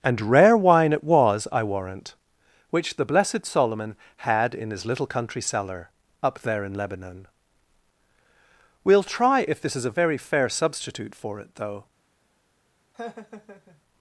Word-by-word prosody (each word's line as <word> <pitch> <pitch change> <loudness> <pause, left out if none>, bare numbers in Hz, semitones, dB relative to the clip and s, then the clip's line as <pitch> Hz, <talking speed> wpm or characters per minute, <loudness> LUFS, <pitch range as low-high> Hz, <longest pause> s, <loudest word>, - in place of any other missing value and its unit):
And 125 -3 0
rare 150 - +7
wine 165 -6 +5
it 150 - -2
was, 110 -10 +3
I - - -1
warrant, 95 -2 -8 0.6
which 165 0 -2
the - - -2
blessed 200 +5 +1
Solomon 110 -2 -2 0.2
had 115 +2 0
in 110 -1 -9
his 105 0 -9
little 125 +4 -3
country 120 -3 -7
cellar 95 -3 -5 0.3
up - - -2
there 110 -3 -3
in 100 0 -10
Lebanon. 95 -2 -10 1.6
We'll 200 +1 +6
try 255 +7 +2
if 155 - -4
this - - -5
is 130 -2 -5
a 125 - -3
very 170 -4 0
fair - - -1
substitute - - -4
for 105 -1 -11
it, 100 - -18
though. 100 -1 -10
115 Hz, 140 wpm, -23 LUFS, 100-165 Hz, 1.6 s, rare